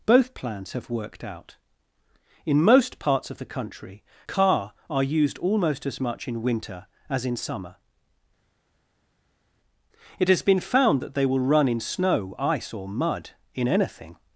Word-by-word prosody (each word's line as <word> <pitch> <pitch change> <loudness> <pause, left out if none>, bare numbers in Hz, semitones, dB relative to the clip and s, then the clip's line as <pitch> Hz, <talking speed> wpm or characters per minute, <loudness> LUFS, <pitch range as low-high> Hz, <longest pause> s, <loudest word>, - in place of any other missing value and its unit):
Both 255 +2 +6
plans 105 -6 -8
have 125 - -7
worked 115 -3 -6
out; - - -12 0.9
in 145 0 +3
most 245 +8 +6
parts 135 -2 0
of - - -10
the - - -9
country 100 +3 -10 0.2
car 190 - +2 0.2
are 135 -3 +1
used 145 +1 +1
almost 180 -8 0
as 135 -2 -4
much 120 -3 -4
in 115 -2 -4
winter 110 -6 -4 0.2
as 130 -3 -2
in 125 -1 -1
summer. 95 -6 -7 2.4
It 185 - +2
has 185 - +5
been 195 -2 +4
found 240 - +3
that - - -10
they 140 -1 +2
will 130 0 +1
run 145 +2 +4
in 115 -1 -1
snow, 110 - -1
ice, - - -1
or 95 - -8
mud 100 - -3 0.2
in - - -1
anything. - - -1
135 Hz, 155 wpm, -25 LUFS, 115-180 Hz, 2.4 s, Both